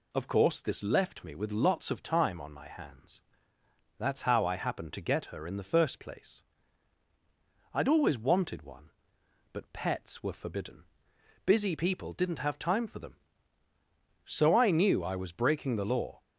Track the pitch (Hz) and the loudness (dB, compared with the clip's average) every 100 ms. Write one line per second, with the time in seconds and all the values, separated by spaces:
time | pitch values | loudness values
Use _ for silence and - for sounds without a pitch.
0 | _ 139 - 107 139 - - 98 104 147 | _ -4 2 4 4 2 -4 -2 2 2
1 | 190 - 117 76 104 107 156 175 - 120 | 0 -6 -10 -6 -4 2 2 0 -4 -6
2 | - 165 131 87 73 73 69 - 73 67 | 0 0 0 -2 -10 -12 -14 -12 -14 -14
3 | - - _ _ _ _ _ _ _ _ | -20 -20 _ _ _ _ _ _ _ _
4 | 117 135 - 120 90 92 127 - 80 98 | -4 -2 4 4 4 0 -4 -6 -8 -6
5 | 87 147 - 80 80 98 95 165 156 - | -2 -2 -2 -8 -6 -6 0 2 2 -2
6 | - - - - _ _ _ _ _ _ | -12 -14 -18 -20 _ _ _ _ _ _
7 | _ _ _ _ _ _ _ 131 185 311 | _ _ _ _ _ _ _ -2 2 4
8 | 262 123 117 185 180 80 73 65 76 _ | 2 2 2 2 0 -6 -10 -16 -18 _
9 | _ _ _ _ _ 104 - - 180 139 | _ _ _ _ _ -12 -10 -6 -4 -4
10 | - - 101 - - 98 92 80 - _ | -6 -6 -6 -6 -6 -6 -8 -16 -20 _
11 | _ _ _ _ - 226 202 156 175 185 | _ _ _ _ 2 2 2 0 -2 -2
12 | 82 - 175 170 147 139 165 208 226 - | -6 -4 -4 -2 -4 -2 -2 0 -2 -8
13 | - 69 _ _ _ _ _ _ _ _ | -12 -14 _ _ _ _ _ _ _ _
14 | _ _ - - 151 208 240 160 202 113 | _ _ -10 2 6 6 6 4 4 2
15 | 87 95 92 - 123 151 139 110 101 127 | 0 -2 -6 0 0 2 0 -2 0 -2
16 | 76 - _ | -4 -10 _